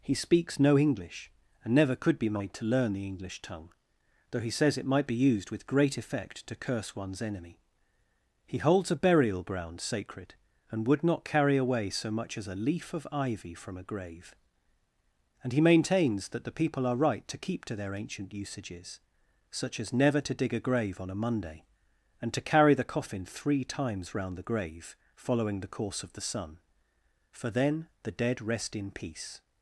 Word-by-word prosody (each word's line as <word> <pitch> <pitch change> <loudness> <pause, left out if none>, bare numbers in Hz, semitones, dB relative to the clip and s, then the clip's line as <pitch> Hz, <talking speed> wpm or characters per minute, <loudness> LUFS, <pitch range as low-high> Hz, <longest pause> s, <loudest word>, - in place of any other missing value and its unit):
He 140 - -1
speaks 170 +1 +2
no 140 0 +8
English, 130 - 0 0.3
and 115 +3 +1
never 145 -4 +6
could 165 +4 +2
be 115 - 0
made 100 -2 -4
to 115 - -7
learn 120 -2 +2
the 100 0 -5
English 95 -1 -9
tongue, 85 -5 -13 0.6
though 125 - -2
he 115 0 -4
says 145 +5 +3
it - - -5
might 135 +1 +3
be 125 +2 +3
used 105 -8 +2
with 110 - -9
great 140 0 +3
effect 115 - -8
to - - -9
curse - - -4
one's 95 0 -8
enemy. 95 -6 -8 0.9
He - - -4
holds 175 +5 +5
a 175 - +2
burial 140 - +5
ground 85 -2 -8
sacred, - - -6 0.3
and 110 0 -4
would 150 +3 +4
not 170 -2 +2
carry 140 -2 +4
away 125 -6 +1
so 110 +3 -3
much 115 +1 -5
as 110 - -8
a 95 - -7
leaf 150 - -2
of 165 -4 -6
ivy 115 - -4
from 90 +2 -12
a 90 - -12
grave. 90 -4 -11 1.1
And 125 - -6
he 150 +4 +4
maintains 160 - +5
that 120 - -7
the - - -7
people 155 -5 -1
are 125 -1 +1
right 145 -6 +1
to - - -7
keep - - -6
to - - -6
their 100 -1 -6
ancient 100 -1 -9
usages, 95 -3 -11 0.5
such - - -5
as - - -6
never 145 +3 +5
to - - -3
dig 125 -3 -2
a 115 - 0
grave 115 -8 -1
on 95 0 -8
a 95 - -8
Monday, 100 -8 -4 0.6
and 115 -1 -4
to - - -1
carry 150 -2 +8
the 125 -2 0
coffin 110 - -6
three 140 +7 -1
times 110 - -5
round 95 -2 -5
the 90 - -13
grave, 85 -8 -5 0.2
following 110 -6 -1
the 95 - -11
course 105 -4 -4
of - - -15
the - - -12
sun, 80 +2 -5 0.7
for - - -6
then 150 +6 +1 0.2
the - - -6
dead 125 0 -1
rest 110 -1 -3
in 100 -2 -6
peace. 80 -5 -10
115 Hz, 195 wpm, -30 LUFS, 95-140 Hz, 1.1 s, no